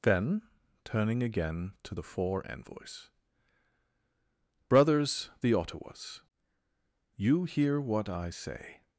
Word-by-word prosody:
Then, 175 - +3 0.4
turning 110 +1 -1
again 90 -5 -3
to - - -11
the - - -7
four 95 +1 -4
envoys: 60 -2 -14 1.6
"Brothers 145 +1 +5
the 120 -2 +3
Ottawas, 85 -7 -5 1.0
you 140 - +3
hear 145 -3 +1
what 110 -6 -2
I 85 -1 -6
say. - - -12
110 Hz, 100 wpm, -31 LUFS, 90-145 Hz, 1.6 s, Brothers